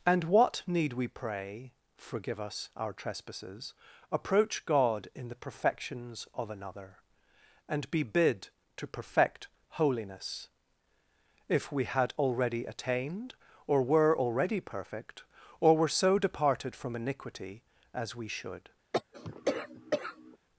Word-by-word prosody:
And 180 0 +5
what 210 +9 +6
need 170 -6 +1
we 125 0 -1
pray, 110 +2 -7 0.2
'forgive - - -7
us 105 -1 -6
our - - -4
trespasses,' - - -9 0.4
approach 210 +3 +2
God 125 - +3
in 125 - -10
the 120 - -9
perfections 120 -1 -4
of 120 -4 -5
another, 100 -2 -11 0.7
and 145 -3 -3
be 160 - +2
bid 120 - +2 0.3
'to - - -7
perfect - - +1 0.3
holiness,' 115 -11 -1 1.0
if - - +1
we 135 -3 0
had 130 -2 +1
already 125 -4 +1
attained, 145 - -4 0.3
or 140 -2 +5
were 155 +4 +6
already 130 - +1
perfect, 100 - -10 0.4
or 160 -1 +8
were 160 -1 +4
so 190 +6 +5
departed 145 - +1
from 125 -3 -7
iniquity 115 -4 -7 0.3
as 115 +2 -5
we 115 -2 -8
should. - - -8
130 Hz, 115 wpm, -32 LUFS, 115-160 Hz, 1.0 s, or